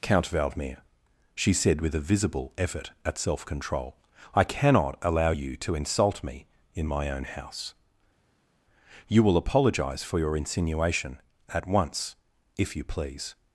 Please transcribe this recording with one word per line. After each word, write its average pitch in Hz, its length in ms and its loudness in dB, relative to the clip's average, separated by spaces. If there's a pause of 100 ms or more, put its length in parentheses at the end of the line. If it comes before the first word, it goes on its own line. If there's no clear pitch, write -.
Count 92 240 4
Valdmir," 71 540 -2 (540)
she - 180 2
said 80 280 4
with 78 140 0
a 80 60 0
visible 80 580 0
effort 87 340 -4 (120)
at - 140 -4
self - 260 -2
control," 71 540 -6 (360)
I 98 120 4
cannot 107 560 4
allow 82 300 2
you 69 260 -4
to - 180 -6
insult 95 480 0
me 69 240 -10 (260)
in 80 140 -4
my 71 240 -2
own 67 160 -6
house. - 480 -12 (1300)
You 110 160 6
will 95 140 6
apologize 80 680 2
for - 160 -2
your 78 180 0
insinuation 80 840 -2 (300)
at - 180 -4
once, - 480 -2 (400)
if - 180 -2
you 71 80 -6
please." - 540 -8 (180)